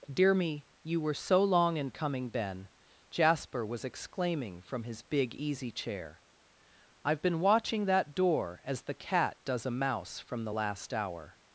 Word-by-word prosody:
"Dear 190 Hz, +7 st, +7 dB
me, 160 Hz, -6 st, -1 dB
you 165 Hz, +1 st, -1 dB
were 155 Hz, -1 st, 0 dB
so 185 Hz, +5 st, +4 dB
long 175 Hz, -4 st, +5 dB
in 140 Hz, -3 st, -2 dB
coming, 135 Hz, -5 st, -3 dB
Ben," 95 Hz, -5 st, -4 dB, 0.4 s
Jasper 155 Hz, -7 st, +3 dB
was 120 Hz, +3 st, -5 dB
exclaiming 135 Hz, -, -4 dB
from 115 Hz, +6 st, -6 dB
his 115 Hz, -1 st, -9 dB
big 135 Hz, -5 st, 0 dB
easy 140 Hz, -5 st, -4 dB
chair. -, -, -7 dB, 0.8 s
"I've 150 Hz, +1 st, +1 dB
been 175 Hz, -2 st, +2 dB
watching 215 Hz, +1 st, +4 dB
that 190 Hz, -6 st, +3 dB
door 165 Hz, -, +1 dB
as 135 Hz, -3 st, -4 dB
the -, -, -5 dB
cat -, -, +1 dB
does 125 Hz, -2 st, -2 dB
a 130 Hz, -, -1 dB
mouse 130 Hz, -1 st, -2 dB
from 115 Hz, -2 st, -6 dB
the 105 Hz, -, -4 dB
last 105 Hz, 0 st, -3 dB
hour." 95 Hz, -9 st, -5 dB
140 Hz, 165 wpm, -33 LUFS, 115-170 Hz, 0.8 s, Dear